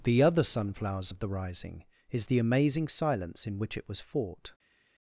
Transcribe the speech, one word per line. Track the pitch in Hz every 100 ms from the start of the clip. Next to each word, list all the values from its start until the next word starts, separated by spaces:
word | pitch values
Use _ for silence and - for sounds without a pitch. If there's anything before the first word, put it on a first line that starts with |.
The | - 120
other | 151 170
sunflowers | - 120 101 101 104 95 92
of | 92
the | 104
rising | 95 92 90 87 85 - _ _
is | 123 104
the | 123
amazing | 113 127 147 139 156
silence | - 156 117 87 - 107
in | 101
which | 107 -
it | -
was | 101
fought. | - 151 101 82 - _ _ _ _ _